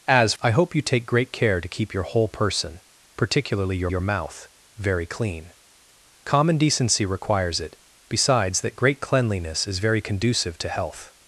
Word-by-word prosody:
As, 120 -6 +6
I 120 - +4
hope 175 +10 +2
you 150 - +2
take 120 -4 0
great 120 +1 +1
care 100 -7 +1
to 90 - -9
keep 105 +3 -5
your 95 -1 -2
whole 110 +3 +1
person, - - -2 0.4
particularly 95 -1 0
your 90 -1 -3
your 90 +1 -2
mouth, 100 +1 -4 0.3
very 95 -5 -2
clean; 90 -6 -6 0.7
common 150 +3 +3
decency 130 -8 +3
requires 95 -2 -1
it, - - -11 0.3
besides 95 -1 +3
that - - -5
great 135 +2 +2
cleanliness 100 -12 -1
is 95 -2 -3
very 110 +1 +1
conducive 100 -4 -1
to - - -4
health. - - -7
105 Hz, 165 wpm, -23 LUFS, 95-120 Hz, 0.7 s, As